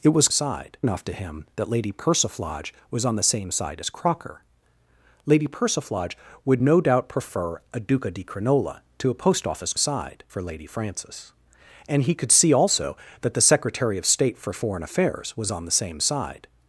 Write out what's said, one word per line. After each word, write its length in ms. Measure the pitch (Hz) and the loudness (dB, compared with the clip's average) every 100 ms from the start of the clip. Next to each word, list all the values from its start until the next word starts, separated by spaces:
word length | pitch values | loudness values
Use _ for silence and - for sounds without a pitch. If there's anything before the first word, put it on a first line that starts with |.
It 60 | 151 | 6
was 180 | 156 139 | 6 2
side 460 | - 143 78 67 - | 2 -2 -4 -10 -2
enough 240 | - 90 | -2 -2
to 80 | - | -4
him 320 | 87 90 78 - | -8 -8 -10 -10
that 140 | - 95 | -6 -2
Lady 220 | 120 107 | 0 -2
Persiflage 800 | - - 170 113 - 82 76 - - _ | -2 0 2 0 -2 -6 -6 -10 -16 _
was 160 | 123 | -2
on 100 | 123 | 0
the 80 | 110 | 0
same 280 | - 110 92 | 0 0 -4
side 280 | - 78 76 | -6 -6 -8
as 120 | - | -10
Crocker. 500 | - 170 165 - - _ _ _ _ _ _ _ _ - | -2 0 0 -6 -16 _ _ _ _ _ _ _ _ 2
Lady 200 | 151 147 | 2 2
Persiflage 680 | - 240 - - 101 87 - - - | -2 -2 -2 -4 -4 -4 -8 -20 -6
would 180 | - 131 | 2 4
no 180 | 131 170 | 6 4
doubt 280 | 151 127 - | 4 2 0
prefer 520 | 139 - 98 87 82 _ | -6 -4 -4 -4 -6 _
a 80 | 117 | -10
Duca 300 | 101 131 104 | 0 0 0
di 140 | 90 | -8
Crinola 560 | 92 98 113 139 85 - _ _ | -10 -4 2 2 0 -8 _ _
to 120 | 131 | -2
a 60 | - | 2
Post 300 | 190 185 - | 2 2 -2
Office 280 | 76 87 - | -4 -4 -2
side 460 | - 135 67 - - | -2 -2 -6 -12 -10
for 160 | 101 | -8
Lady 240 | 87 78 76 | -6 -8 -10
Frances. 680 | - 107 87 - - - _ _ _ - - - | -6 -6 -8 -12 -16 -18 _ _ _ -20 -20 -2
And 160 | 143 | 0
he 120 | 135 | 2
could 160 | 170 117 | -2 2
see 220 | - 165 | 4 6
also 440 | 135 196 - 69 - - - | 6 6 2 -4 -8 -18 -6
that 140 | 123 | -4
the 80 | - | 2
Secretary 560 | - 147 120 - 117 95 | 4 4 2 -2 -2 -2
of 80 | - | 0
State 320 | - 131 - | 2 2 0
for 140 | - | -10
Foreign 300 | - 113 92 | -4 -4 -4
Affairs 540 | - - 175 - - - | -4 0 0 0 -10 -6
was 140 | 104 | -6
on 140 | 95 | -6
the 60 | 85 | -2
same 300 | - 95 76 | -2 -2 -2
side. 460 | - 147 78 - - _ | -2 -2 -4 -10 -20 _